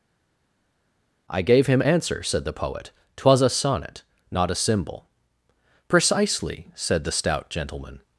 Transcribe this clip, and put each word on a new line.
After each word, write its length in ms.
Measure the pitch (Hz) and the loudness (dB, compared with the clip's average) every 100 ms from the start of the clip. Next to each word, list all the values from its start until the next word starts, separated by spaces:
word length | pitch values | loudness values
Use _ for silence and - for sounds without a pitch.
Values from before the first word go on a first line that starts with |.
| _ _ _ _ _ _ _ _ _ _ _ _ _ | _ _ _ _ _ _ _ _ _ _ _ _ _
"I 120 | 92 | -4
gave 240 | 90 123 139 | 4 4 6
him 160 | 131 | 4
answer," 380 | 135 170 - - | 4 2 0 -6
said 240 | - 82 | -4 -4
the 80 | 71 | -4
poet, 380 | - 73 - - _ _ - | -6 -6 -6 -14 _ _ 0
"'Twas 240 | 135 131 | 4 6
a 80 | 131 | 4
sonnet; 540 | - 143 113 - - _ _ _ | 0 -2 -2 -6 -18 _ _ _
not 220 | 90 90 | -2 -2
a 40 | |
symbol." 520 | 90 - 107 82 - _ _ _ _ _ _ _ _ _ | 0 0 0 -2 -10 _ _ _ _ _ _ _ _ _
"Precisely," 840 | 175 - 196 208 - 76 - - | 2 4 2 0 -2 -6 -8 -16
said 280 | - - 85 | -12 -2 0
the 80 | 76 | 0
stout 380 | - - 73 - | -2 -2 -2 -4
gentleman. 520 | 85 73 69 65 69 _ | -6 -6 -8 -12 -16 _